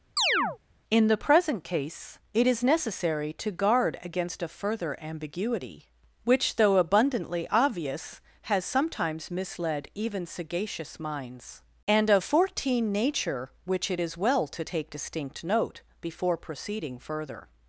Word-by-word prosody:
In 225 0 +6
the 220 -1 +4
present 300 - +4
case 160 -2 -5
it 235 +3 +4
is 250 -2 +3
necessary 190 - +1
to 215 - -4
guard 210 +6 +2
against 175 0 -4
a 170 - -2
further 190 -4 -3
ambiguity, 160 +9 -5 0.4
which 250 +2 +3
though 210 -4 +6
abundantly 190 - +2
obvious, 210 - 0 0.2
has 195 -4 0
sometimes 175 - -1
misled 175 -5 -4
even 205 -4 -3
sagacious 175 0 -6
minds, 135 -6 -8 0.3
and 215 +1 +5
of 200 -3 +7
fourteen 260 - +2
NATURE 200 - 0
which 185 +1 -1
it 175 -2 -1
is 165 -1 -3
well 235 - +2
to 165 +3 -6
take 160 -2 -4
distinct 150 0 -7
note 220 +6 0 0.2
before 170 +1 -2
proceeding 160 - -7
further. 155 - -8
180 Hz, 130 wpm, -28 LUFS, 160-225 Hz, 0.4 s, of